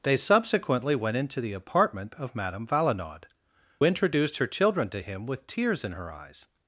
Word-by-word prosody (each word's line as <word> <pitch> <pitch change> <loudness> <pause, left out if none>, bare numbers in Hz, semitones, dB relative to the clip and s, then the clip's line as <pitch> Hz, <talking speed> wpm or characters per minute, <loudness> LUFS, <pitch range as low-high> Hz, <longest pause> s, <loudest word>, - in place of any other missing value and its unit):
They 135 -1 +4
subsequently 185 - +3
went 110 -2 -1
into 135 0 -3
the 115 -4 -5
apartment 95 +2 0
of 130 -2 -9
Madame 100 +2 -5
Valenod, 100 - -1 0.6
introduced 155 -4 +2
her - - +1
children 195 -2 +2
to 100 -2 -7
him 100 +2 -10
with 135 0 -7
tears 235 -5 -1
in 105 - -5
her 85 -2 -10
eyes. 75 -1 -14
130 Hz, 170 wpm, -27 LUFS, 100-155 Hz, 0.6 s, They